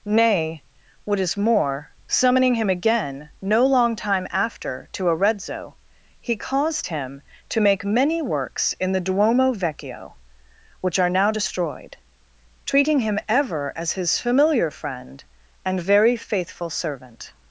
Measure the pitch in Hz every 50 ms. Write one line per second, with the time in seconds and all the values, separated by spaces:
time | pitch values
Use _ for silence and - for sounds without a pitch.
0 | _ 208 208 220 226 233 208 170 160 160 160 151 _ _ _ - _ - _ -
1 | - 208 202 196 190 175 - 202 202 226 233 196 147 139 135 143 156 - - -
2 | - - - - - 254 254 254 254 254 247 226 226 196 185 180 - 220 233 226
3 | 165 139 135 139 151 - - - 190 196 208 226 254 269 269 254 240 233 233 208
4 | - 214 196 185 185 - - 190 208 226 - - - 143 127 131 - - - -
5 | 190 175 165 160 190 208 226 202 - - 131 104 90 - - - _ _ - _
6 | _ - - - - - 233 208 - - 269 269 294 320 311 - - - 170 147
7 | 135 127 139 139 _ - - - _ - - 226 208 202 196 190 - 202 208 240
8 | 269 302 330 330 311 220 160 143 131 - _ - - - - _ 185 185 190 185
9 | 175 185 185 196 208 220 233 247 262 262 247 190 185 160 151 - - 131 117 -
10 | 95 - - - - - - - - - - - - - - - - 185 - 190
11 | 180 180 180 185 196 214 214 214 - - - 185 175 156 135 - - - - -
12 | _ _ _ _ _ _ _ _ _ - _ _ _ - - 277 285 302 302 277
13 | 220 220 202 196 - - 226 262 285 233 180 147 143 143 - - 170 160 - 190
14 | 175 165 - - - 240 247 262 294 320 311 240 175 156 - - - 143 131 127
15 | 127 127 135 139 - _ _ _ - _ _ _ _ 190 190 185 165 185 202 202
16 | 214 233 247 214 - - 214 190 175 - - - 170 165 - - - 156 143 120
17 | 127 123 117 - - - - _ _ _